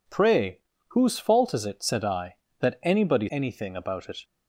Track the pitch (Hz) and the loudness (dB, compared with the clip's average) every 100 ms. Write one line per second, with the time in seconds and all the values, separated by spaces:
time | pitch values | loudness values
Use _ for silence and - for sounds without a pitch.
0 | _ - 214 185 98 - _ _ _ 240 | _ 2 4 4 0 -8 _ _ _ 2
1 | 254 - - 226 247 123 104 98 - 117 | 2 0 2 2 2 -2 -4 -6 -4 -2
2 | 101 92 90 _ _ _ 123 - 170 202 | -2 -4 -6 _ _ _ -2 -2 0 2
3 | 190 131 107 143 131 - 101 92 90 92 | 2 2 0 -2 -6 -6 -8 -8 -6 -8
4 | - - - _ | -8 -16 -16 _